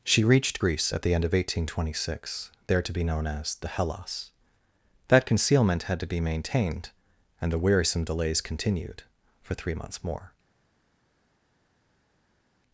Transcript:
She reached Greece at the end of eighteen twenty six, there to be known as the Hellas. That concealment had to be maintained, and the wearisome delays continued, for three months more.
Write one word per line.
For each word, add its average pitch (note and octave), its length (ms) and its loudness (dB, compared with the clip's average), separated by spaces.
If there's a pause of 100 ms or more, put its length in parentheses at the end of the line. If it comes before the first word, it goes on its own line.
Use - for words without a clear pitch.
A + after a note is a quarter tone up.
She - 200 2
reached C3 360 4
Greece E2 360 0
at - 100 -4
the F2 120 2
end E2 120 2
of E2 80 0
eighteen F2 320 0
twenty D#2 520 -4
six, - 340 -12 (160)
there F2+ 160 2
to F2 100 -6
be E2+ 100 -2
known D#2+ 220 0
as D2+ 300 -6
the - 120 -10
Hellas. - 640 -6 (800)
That C3 180 6
concealment G#2+ 580 4
had F2+ 180 -2
to E2+ 60 -6
be F2 120 -2
maintained, E2 720 -2 (500)
and F2 100 0
the E2 80 0
wearisome F2 440 2
delays D#2+ 360 0
continued, - 640 -4 (380)
for - 140 -6
three E2 200 -6
months - 280 -10
more. F#2 300 -8 (2500)